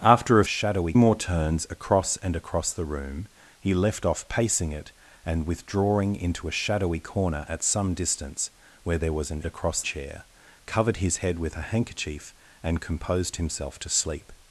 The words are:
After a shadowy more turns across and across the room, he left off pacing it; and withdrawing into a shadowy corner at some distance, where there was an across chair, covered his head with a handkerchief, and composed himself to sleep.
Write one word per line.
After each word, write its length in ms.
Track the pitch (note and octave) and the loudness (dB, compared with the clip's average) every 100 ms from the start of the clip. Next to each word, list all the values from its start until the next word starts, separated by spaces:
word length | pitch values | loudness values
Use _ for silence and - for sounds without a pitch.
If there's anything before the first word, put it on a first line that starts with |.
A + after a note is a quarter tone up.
After 360 | G#2 A#2 - A2+ | 8 8 8 6
a 60 | |
shadowy 480 | F#2 - G#2 G2 E2+ | 6 0 0 0 4
more 200 | A#2+ A#2 | 6 6
turns 500 | G#2+ - F2 D#2 D#2+ - | 6 2 2 2 0 -2
across 460 | - - G2 F#2 - | -12 2 4 4 -4
and 180 | F#2 | -2
across 360 | E2 - E2+ - | -4 -2 -2 -2
the 140 | - | -4
room, 440 | D#2 D2 C#2 C#2+ G#2+ - - - | -6 -6 -6 -8 -10 -16 -20 -4
he 140 | G2 | 0
left 320 | F2+ G2+ - | 4 2 2
off 240 | F2+ D#2+ - | -2 -2 -2
pacing 440 | - A#2 - D#2+ | -2 0 0 -2
it; 200 | D2+ - - - - | -6 -12 -20 -20 -12
and 220 | E2+ E2 D#2 | -2 -2 -2
withdrawing 680 | E2 - G2 G2+ G#2 G2+ | -4 -2 0 2 2 0
into 320 | G2+ F2 E2+ D#2 | -2 -2 -4 -6
a 40 | |
shadowy 480 | - - G#2 F#2 E2 | -6 -2 -2 0 -2
corner 480 | - G#2 F#2 D2 D2+ | -4 -2 -2 -2 -6
at 140 | E2 | -4
some 320 | - G#2+ G2 | -2 0 0
distance, 560 | E2+ E2+ - - - - - - - | -2 -2 -4 -6 -8 -8 -10 -20 -10
where 160 | F2 E2+ | -2 0
there 120 | D#2+ | 0
was 200 | D#2 D2+ | -2 -4
an 120 | D2+ | -4
across 360 | D#2+ - E2+ - | -6 -4 -2 -2
chair, 420 | - D2+ C#2 - - - - - - | -6 -8 -10 -12 -18 -20 -20 -20 -4
covered 300 | A2+ A2 E2+ | 0 0 2
his 220 | F#2 E2 | 0 0
head 200 | F#2 E2 | -2 0
with 200 | D#2+ D#2+ | -4 -4
a 40 | D2+ | -4
handkerchief, 600 | A#2 A#2+ - - D2 - - - - | -2 -2 -6 -8 -8 -14 -20 -20 -6
and 160 | E2 E2+ | -2 -2
composed 560 | - D#2+ - F2+ F2+ - | -2 -6 -2 -2 -2 -4
himself 420 | E2 - C#2+ - | -4 -4 -8 -10
to 100 | - | -4
sleep. 420 | - E2 D2+ - - - | -2 -2 -8 -12 -20 -20